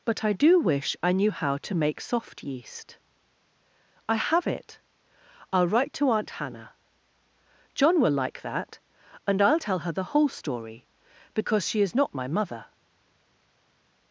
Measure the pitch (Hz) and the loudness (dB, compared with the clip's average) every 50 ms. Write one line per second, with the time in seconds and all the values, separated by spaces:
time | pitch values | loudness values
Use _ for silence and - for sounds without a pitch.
0 | _ - 220 - - 214 202 180 285 320 359 359 262 196 143 139 135 - - - | _ -4 -4 -2 0 -2 0 4 6 6 6 6 4 2 2 0 -2 -4 -6 -2
1 | - 180 185 190 196 214 170 - - 143 139 139 - - - 170 156 151 147 - | 0 0 2 4 2 0 0 0 -2 -2 -2 -2 -4 -4 0 0 0 0 -2 -4
2 | - - 247 233 - - - - - 151 135 127 - - - - - - - _ | -6 -4 -4 -4 -4 -8 -18 -10 -8 -8 -8 -8 -10 -14 -18 -18 -18 -18 -20 _
3 | _ _ _ _ _ _ _ _ _ _ _ _ _ _ _ _ _ _ _ _ | _ _ _ _ _ _ _ _ _ _ _ _ _ _ _ _ _ _ _ _
4 | _ - 226 220 - - 320 349 - 202 127 - - - - - _ _ _ _ | _ -4 -2 -2 0 0 0 0 0 0 -4 -4 -8 -14 -20 -20 _ _ _ _
5 | _ _ _ _ _ - - - - _ - 185 180 175 202 233 277 294 - - | _ _ _ _ _ -20 -20 -20 -10 _ 2 2 2 4 2 0 0 0 -2 0
6 | 285 269 226 214 - - - - 156 131 120 113 113 - _ _ _ _ _ _ | 2 2 2 2 -2 -6 -8 -8 -8 -8 -8 -12 -16 -20 _ _ _ _ _ _
7 | _ _ _ _ _ _ _ _ _ _ _ _ _ _ _ - 269 311 359 339 | _ _ _ _ _ _ _ _ _ _ _ _ _ _ _ 2 2 4 4 4
8 | 233 156 143 139 131 131 _ - - 120 120 156 - _ - - _ _ _ _ | 4 4 2 0 -2 -4 _ -8 -10 -6 -6 -6 -6 _ -14 -20 _ _ _ _
9 | _ - - - _ - 196 190 202 214 294 330 - 220 190 175 147 175 160 190 | _ -20 -20 -8 _ -2 2 4 4 4 4 2 0 -2 -2 -2 -2 -4 -4 -4
10 | 185 - - 294 302 269 - - - - 127 117 113 113 113 113 _ _ _ _ | -6 0 2 2 2 2 0 -4 -6 -4 -4 -4 -6 -10 -14 -16 _ _ _ _
11 | _ _ _ - - _ _ 220 - - 220 208 - - - 214 202 180 - 247 | _ _ _ -20 -20 _ _ -4 -2 0 0 0 0 -2 0 0 0 2 2 0
12 | - - - 135 127 131 151 202 208 - 120 113 107 - _ _ _ _ _ _ | 0 0 -2 -6 -4 -2 -2 -2 -2 -4 -6 -12 -12 -18 _ _ _ _ _ _
13 | _ _ _ _ _ _ _ _ _ _ _ _ _ _ _ _ _ _ _ _ | _ _ _ _ _ _ _ _ _ _ _ _ _ _ _ _ _ _ _ _
14 | _ _ | _ _